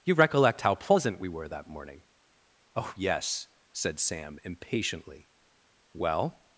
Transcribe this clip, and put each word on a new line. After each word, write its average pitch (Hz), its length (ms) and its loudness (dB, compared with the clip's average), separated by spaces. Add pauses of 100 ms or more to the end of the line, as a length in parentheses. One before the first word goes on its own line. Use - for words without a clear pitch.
You 180 120 2
recollect 139 460 6
how 101 120 4
pleasant 127 460 2
we 92 100 -6
were 80 180 -8
that 73 200 -10
morning?' 73 380 -14 (720)
'Oh, - 200 -6
yes,' 92 540 -2 (240)
said 78 260 -4
Sam, 76 460 -6
impatiently. 87 840 -8 (640)
'Well? 85 540 -2 (100)